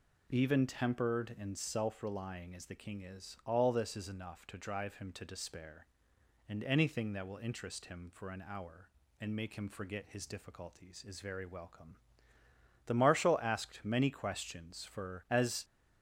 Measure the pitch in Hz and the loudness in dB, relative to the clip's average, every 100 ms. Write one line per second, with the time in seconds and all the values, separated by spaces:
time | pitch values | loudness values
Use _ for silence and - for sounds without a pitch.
0 | _ _ _ 123 131 139 131 - 123 120 | _ _ _ 2 6 6 6 4 2 4
1 | 120 117 117 104 101 98 - 113 92 - | 2 2 -2 -6 -6 -4 -2 2 2 0
2 | 107 101 95 92 87 90 - 98 - 101 | -4 -4 -4 -8 -8 -12 -10 -10 -8 -8
3 | 92 95 - - - 117 123 117 107 107 | -8 -12 -14 -12 2 6 6 6 0 -4
4 | 92 95 90 85 - 95 107 101 101 - | -6 -8 -10 -12 -14 -10 -4 -4 -4 -6
5 | 98 - 90 92 - 85 78 78 - _ | -10 -10 -10 -8 -8 -8 -12 -16 -20 _
6 | _ _ _ _ - 104 131 143 156 - | _ _ _ _ -6 -4 2 4 4 2
7 | 110 101 95 98 113 113 95 - - 87 | -2 -2 -6 -4 -4 -4 -6 -10 -10 -10
8 | 87 - 98 95 98 101 85 85 90 _ | -10 -10 -8 -8 -6 -6 -6 -12 -20 _
9 | _ _ 107 107 110 - 101 - 95 101 | _ _ -2 -2 -2 -4 -6 -6 -4 -4
10 | - 101 - 101 - - 87 - 92 90 | -6 -10 -8 -10 -10 -12 -12 -14 -18 -16
11 | 107 92 101 95 92 90 85 - 80 90 | -12 -8 -6 -6 -6 -10 -12 -16 -18 -20
12 | _ _ _ _ - _ - _ - 120 | _ _ _ _ -20 _ -20 _ 0 8
13 | 135 160 175 165 113 110 - - 104 117 | 8 8 6 4 4 0 -2 -6 2 4
14 | 135 - 104 92 - 87 82 - - - | 4 2 -4 -4 -6 -10 -12 -12 -10 -8
15 | 92 90 _ 120 120 - - _ _ _ | -6 -8 _ 4 4 0 -6 _ _ _